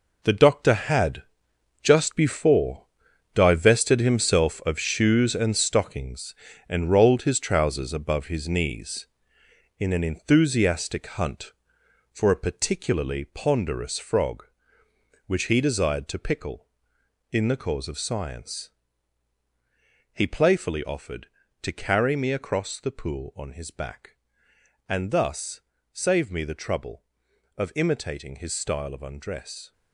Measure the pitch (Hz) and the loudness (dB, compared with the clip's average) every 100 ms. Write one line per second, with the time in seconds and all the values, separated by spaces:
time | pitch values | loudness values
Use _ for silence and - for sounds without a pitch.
0 | _ _ - 104 143 - - 110 - 147 | _ _ -2 6 6 6 2 2 0 0
1 | 82 65 _ _ _ _ _ _ - 156 | 0 -2 _ _ _ _ _ _ 4 4
2 | - - 151 - 156 120 65 69 _ _ | 4 0 0 2 4 4 2 -8 _ _
3 | _ _ _ - 90 85 107 117 - 123 | _ _ _ 4 6 8 6 6 4 2
4 | 123 120 - 90 80 - - 76 - - | 4 2 2 4 2 0 -4 -4 -6 2
5 | 110 113 120 92 110 104 - 110 92 - | 4 4 2 0 -2 0 0 0 0 -8
6 | 65 62 - - - - - 87 85 98 | -10 -12 -16 -20 -20 -20 -6 -2 4 6
7 | 117 123 139 127 - 87 76 71 65 78 | 8 6 0 -2 0 2 2 -2 -6 -6
8 | 76 76 - 82 76 87 78 57 - - | -2 -4 -2 -6 -2 0 0 -4 -12 -14
9 | - _ _ _ _ _ _ _ 98 90 | -14 _ _ _ _ _ _ _ -2 0
10 | 82 76 - 151 160 127 92 85 - 85 | -2 -6 4 4 6 2 2 0 -6 -8
11 | - - 78 60 - _ _ _ _ _ | -10 -4 -4 -4 -18 _ _ _ _ _
12 | _ - 208 - - - - 196 - 90 | _ 0 2 2 -2 -4 -4 -4 -2 -2
13 | 67 69 71 - 147 135 80 64 60 - | -2 -6 -8 -6 -2 0 -2 -6 -6 -10
14 | - 110 69 57 - _ _ _ _ _ | -2 0 0 -6 -18 _ _ _ _ _
15 | _ _ - 92 - 120 143 104 80 71 | _ _ -6 -4 2 2 2 0 0 -2
16 | 71 - - - 76 58 _ _ _ _ | -6 -8 -6 -6 -6 -14 _ _ _ _
17 | _ _ _ 117 110 - - 71 69 73 | _ _ _ -2 0 -2 -4 -6 -6 -10
18 | - 113 80 60 - - - _ _ _ | -6 -6 -8 -12 -14 -14 -16 _ _ _
19 | _ _ _ _ _ _ _ _ _ _ | _ _ _ _ _ _ _ _ _ _
20 | _ - 101 - 160 190 - 78 67 71 | _ -4 -4 2 2 2 -2 -6 -6 -10
21 | - 60 - _ _ _ - - - 101 | -10 -14 -14 _ _ _ -10 -8 -2 0
22 | 123 143 131 135 - 98 98 - 135 - | 2 0 -4 -6 -4 -6 -4 -8 -10 -8
23 | 85 69 67 - 69 71 80 - 65 - | -8 -8 -10 -14 -14 -14 -16 -10 -10 -10
24 | - _ _ _ _ _ _ _ - 95 | -20 _ _ _ _ _ _ _ -6 -6
25 | 95 165 82 - - - _ _ _ - | -2 -2 -2 -6 -12 -14 _ _ _ -6
26 | - 185 120 87 76 78 - 82 62 57 | 0 0 0 -6 -6 -8 -4 -6 -6 -18
27 | _ _ _ _ _ - 98 151 165 147 | _ _ _ _ _ -8 -6 -2 -2 -2
28 | - 71 - 69 85 - - 76 71 67 | -6 -10 -12 -12 -10 -8 -4 -4 -6 -10
29 | 69 71 - 78 - - - _ _ | -12 -12 -10 -10 -12 -18 -20 _ _